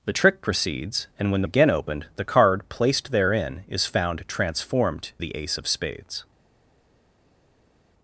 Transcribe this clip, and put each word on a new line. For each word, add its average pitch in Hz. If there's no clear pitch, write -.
The 101
trick -
proceeds, 85
and 101
when 98
again 131
opened, 76
the 98
card 98
placed -
therein 95
is -
found 87
transformed 95
the 85
ace 76
of -
spades. -